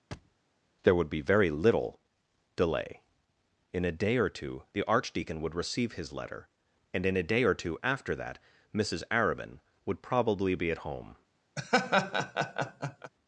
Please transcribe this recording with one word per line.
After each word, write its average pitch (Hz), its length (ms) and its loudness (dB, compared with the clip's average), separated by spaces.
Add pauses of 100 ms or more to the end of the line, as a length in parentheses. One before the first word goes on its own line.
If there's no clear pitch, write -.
(840)
There 95 120 8
would 82 140 2
be 78 100 -4
very 92 300 4
little 76 500 2 (560)
delay. 82 460 -2 (720)
In 90 100 -2
a 87 80 0
day 101 240 0
or 107 140 2
two 65 440 -10
the 101 100 0
archdeacon 87 580 0
would 78 140 -4
receive 113 380 -4
his 78 180 -8
letter, 62 360 -10 (460)
and 92 100 -2
in 95 120 2
a 90 80 2
day 110 200 2
or 92 100 6
two 82 280 -4
after 127 340 -2
that 62 220 -10 (340)
Missus 101 380 -2
Arabin 71 480 0 (280)
would 92 160 -4
probably 104 520 2
be 85 160 0
at 78 100 -2
home. 62 380 -10 (2000)